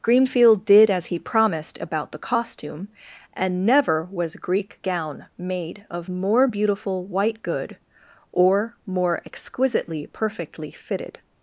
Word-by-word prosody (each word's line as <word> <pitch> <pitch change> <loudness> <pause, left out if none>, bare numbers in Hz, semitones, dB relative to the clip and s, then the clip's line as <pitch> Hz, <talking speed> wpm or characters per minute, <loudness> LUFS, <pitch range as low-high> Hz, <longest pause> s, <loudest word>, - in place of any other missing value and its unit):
Greenfield 240 -4 +5
did 210 +1 +9
as 180 -3 +1
he 175 - -3
promised 200 -9 0
about 155 -2 -4
the - - -8
costume 200 -5 -4 0.5
and 185 0 -1
never 225 - +4
was 175 -3 -4
Greek 195 +2 -3
gown 170 -6 -4
made 180 +2 -6
of 175 +1 -7
more 195 +8 +2
beautiful 205 -5 -1
white 205 +4 -1
good, - - -4 0.5
or 200 +6 +3
more 180 -3 0
exquisitely 195 - -2
perfectly 170 -8 -6
fitted. - - -7
190 Hz, 125 wpm, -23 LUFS, 175-220 Hz, 0.5 s, did